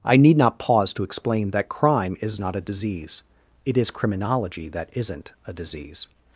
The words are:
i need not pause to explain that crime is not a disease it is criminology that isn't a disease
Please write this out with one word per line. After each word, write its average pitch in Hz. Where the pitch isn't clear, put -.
i 123
need 151
not 123
pause 107
to 104
explain 107
that 101
crime 104
is 107
not 92
a 98
disease 98
it 123
is 117
criminology 101
that 80
isn't 87
a -
disease 80